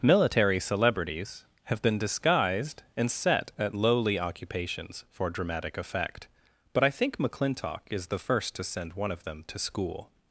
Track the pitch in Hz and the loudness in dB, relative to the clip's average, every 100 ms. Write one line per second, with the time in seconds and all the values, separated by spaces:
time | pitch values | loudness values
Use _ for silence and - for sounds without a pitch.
0 | 127 196 147 120 101 92 - 101 117 98 | 6 6 6 4 4 2 0 4 4 4
1 | 80 78 101 - _ _ - 113 117 107 | -4 -6 -8 -12 _ _ -6 0 2 2
2 | 104 - 156 170 95 95 147 - _ - | -2 0 2 2 2 0 -4 -10 _ -2
3 | 117 - 185 156 - - 107 101 110 120 | -2 0 0 0 -2 -4 -4 2 4 4
4 | 110 98 87 - 90 90 87 - 87 - | 2 0 -2 -6 -8 -6 -4 -6 -10 -14
5 | - - 92 85 87 82 80 87 85 95 | -18 -4 -2 -2 -4 -4 -4 -8 -6 -4
6 | 85 - - _ _ _ _ 143 139 - | -4 -8 -20 _ _ _ _ 2 2 2
7 | 269 - 131 - 139 131 82 82 _ 104 | -2 0 -2 2 0 0 -4 -6 _ -6
8 | 90 98 - 117 - - 92 92 85 90 | -2 -4 0 0 0 -6 -6 -6 -6 -4
9 | 101 85 - 78 - - - - 90 85 | -4 -4 -6 -10 -10 -8 -6 -2 -4 -6
10 | - _ _ | -12 _ _